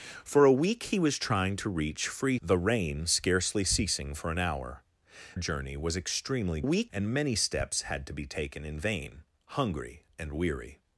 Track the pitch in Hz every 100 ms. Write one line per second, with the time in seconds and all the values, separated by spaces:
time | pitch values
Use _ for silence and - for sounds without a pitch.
0 | - - - 143 139 131 175 233 - 208
1 | 156 - - 104 95 98 110 85 76 -
2 | - - 135 127 85 92 92 117 82 73
3 | 82 - 92 90 - 107 95 - 104 -
4 | 69 71 85 82 87 71 64 65 _ _
5 | _ - - 92 87 73 67 69 82 90
6 | - - - 131 92 78 127 185 240 101
7 | 101 135 147 107 - 69 65 - - 69
8 | 67 73 69 - 73 76 76 76 101 98
9 | - 71 - _ _ - 123 78 60 -
10 | _ - 80 73 87 65 58 73 _